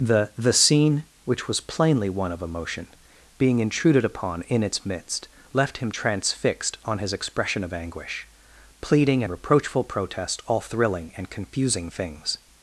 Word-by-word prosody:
The 110 -4 +3
the 120 +2 +3
scene, 150 +3 +7 0.2
which 125 -2 -2
was 110 - +1
plainly 150 -11 +2
one 95 -1 -3
of 85 - -9
emotion, 85 -1 -7 0.5
being 130 -3 +4
intruded 130 +5 +4
upon 90 -5 -4
in 120 -3 +1
its 100 - -2
midst 95 -4 -5 0.3
left 135 +1 +1
him 115 -4 -4
transfixed 105 -2 -1
on - - -2
his - - -3
expression - - -2
of - - -10
anguish, 85 -1 -8 0.5
pleading 140 -5 +4
and 110 -5 -2
reproachful 145 - +2
protest - - -4
all - - +2
thrilling 95 -8 -2
and 95 -1 -10
confusing 105 -3 -2
things. 80 -3 -4
110 Hz, 150 wpm, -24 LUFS, 90-130 Hz, 0.5 s, scene